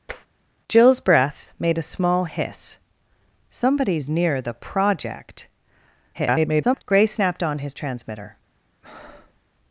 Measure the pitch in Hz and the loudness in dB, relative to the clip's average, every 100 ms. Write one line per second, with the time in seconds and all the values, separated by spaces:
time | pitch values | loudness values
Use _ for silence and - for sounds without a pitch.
0 | - - _ _ _ _ - 226 247 262 | -18 -20 _ _ _ _ 2 6 6 6
1 | - 151 139 - - - 170 165 - - | 4 4 2 -4 -20 -4 -2 0 -2 0
2 | 180 180 170 - - - - - _ _ | 0 0 -2 -4 -6 -4 -6 -6 _ _
3 | _ _ _ _ _ - 247 285 196 160 | _ _ _ _ _ -2 0 0 0 -2
4 | 135 160 175 139 123 113 - - 202 180 | 0 0 0 0 -4 -10 -6 -2 0 0
5 | 113 - - - - _ _ _ _ _ | -6 -10 -12 -14 -14 _ _ _ _ _
6 | _ - 156 135 151 156 233 262 - 196 | _ -4 0 0 2 2 2 -2 2 2
7 | 214 - 190 175 160 147 143 - 147 123 | 4 2 -2 -2 -4 -4 -8 -6 -6 -6
8 | - 110 98 - _ _ _ _ - - | -8 -12 -12 -18 _ _ _ _ -20 -20
9 | - - _ _ _ _ _ | -20 -20 _ _ _ _ _